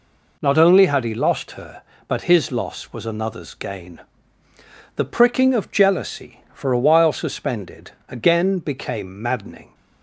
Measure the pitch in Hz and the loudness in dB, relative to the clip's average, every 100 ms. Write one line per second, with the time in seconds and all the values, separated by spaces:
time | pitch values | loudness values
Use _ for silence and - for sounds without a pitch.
0 | _ _ _ _ 147 143 170 185 180 139 | _ _ _ _ 2 4 6 6 6 2
1 | 117 110 151 156 - - - - _ _ | -2 -2 -2 -2 -8 -14 -14 -16 _ _
2 | _ 123 - 175 131 120 95 - - 117 | _ -4 2 2 2 -4 -4 -8 -12 -8
3 | 107 107 110 104 85 - 104 98 87 82 | -6 -4 -4 -6 -14 -10 -8 -8 -10 -16
4 | - _ _ _ _ _ - - - - | -20 _ _ _ _ _ -20 -20 -12 -6
5 | 143 - 240 240 262 254 - - 196 175 | -6 2 2 4 2 2 -2 2 2 2
6 | 98 - 76 - _ - 135 123 135 160 | -6 -12 -16 -20 _ -6 0 2 4 4
7 | 165 - 151 - 143 117 92 82 - _ | 4 0 -6 -4 -4 -4 -6 -14 -18 _
8 | _ 123 165 170 190 190 160 131 - 117 | _ -2 2 2 0 -2 -4 -6 -6 -6
9 | 95 95 120 123 101 - - _ _ _ | -8 -8 -4 -4 -6 -16 -20 _ _ _